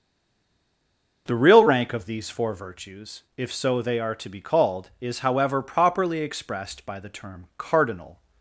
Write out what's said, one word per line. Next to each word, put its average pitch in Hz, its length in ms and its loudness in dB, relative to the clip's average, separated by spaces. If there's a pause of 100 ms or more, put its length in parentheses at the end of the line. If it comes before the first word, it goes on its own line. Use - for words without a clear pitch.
(1300)
The 131 80 0
real 175 300 10
rank 123 280 2
of 113 120 -6
these 110 240 -8
four 113 240 -4
virtues, 98 680 -16 (140)
if 127 160 -8
so 127 280 -2
they 117 180 -2
are 113 160 -4
to - 140 -14
be 98 100 -12
called, 104 520 0 (100)
is 120 180 -8
however 135 420 0
properly 170 600 0
expressed 113 640 -8
by 98 160 -10
the 101 80 -16
term 90 380 -16 (100)
"cardinal." 107 600 -2 (240)